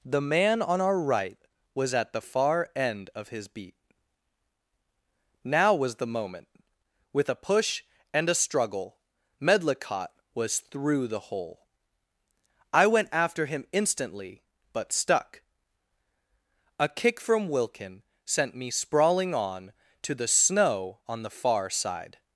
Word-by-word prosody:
The 145 -1 -1
man 190 +10 +3
on 180 0 0
our 190 0 +2
right 150 -5 -1 0.4
was 135 -1 -1
at - - 0
the 110 - -5
far 145 +9 0
end 115 -8 -3
of 105 -1 -11
his 105 -4 -11
beat. 100 -3 -16 1.7
Now 205 +2 +5
was 130 -8 -2
the 120 - -5
moment. 110 -5 -7 0.7
With 145 +1 +1
a - - 0
push 215 +3 0 0.3
and 155 +3 +1
a 175 - +3
struggle 100 - 0 0.4
Medlicott - - +1 0.2
was 115 -2 -1
through 140 -2 -2
the 110 -3 -8
hole. - - -9 1.1
I - - +8
went 220 -1 +3
after 165 -1 0
him 150 -2 -6
instantly, 135 - -2 0.3
but - - -5
stuck. - - +1 1.4
A 145 - +3
kick 235 +11 0
from 220 -3 +1
Wilkin 105 - -4 0.2
sent 140 -5 0
me 125 -1 -9
sprawling 170 +8 +2
on 95 0 -5 0.3
to 145 - -3
the 120 -3 -5
snow 145 - +4
on 115 -1 -8
the 110 - -9
far - - -1
side. - - -4
140 Hz, 135 wpm, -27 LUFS, 110-175 Hz, 1.7 s, I